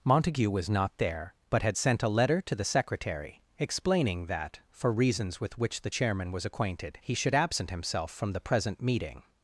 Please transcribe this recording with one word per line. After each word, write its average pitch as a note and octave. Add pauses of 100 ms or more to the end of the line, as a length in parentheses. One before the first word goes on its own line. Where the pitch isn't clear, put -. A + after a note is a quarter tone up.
Montague C3+
was G2
not G2
there, E2 (140)
but A#2+
had A2
sent A#2+
a A#2
letter B2+
to -
the G2+
secretary F2 (180)
explaining C3+
that D#2+ (120)
for -
reasons A2
with -
which A#2
the G#2
chairman G2
was F#2
acquainted F#2
he -
should -
absent C#3+
himself E2+
from G2+
the F#2
present G#2+
meeting. A#2+ (220)